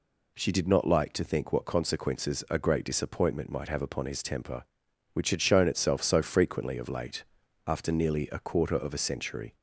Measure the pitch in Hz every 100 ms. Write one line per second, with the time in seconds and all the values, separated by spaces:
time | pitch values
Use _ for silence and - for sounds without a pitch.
0 | _ _ _ - - 92 85 95 - 82
1 | 73 - 85 78 - 69 - 87 80 -
2 | - 64 - 71 - 80 82 76 - -
3 | - - 87 71 65 67 69 73 69 -
4 | 67 69 - 67 62 64 - _ _ _
5 | _ - - 85 - 98 87 - - 67
6 | - 82 76 - 90 - 65 64 60 64
7 | 60 - - _ _ _ - 80 - 80
8 | 80 76 71 - - 87 80 80 73 71
9 | - 65 - 60 57 _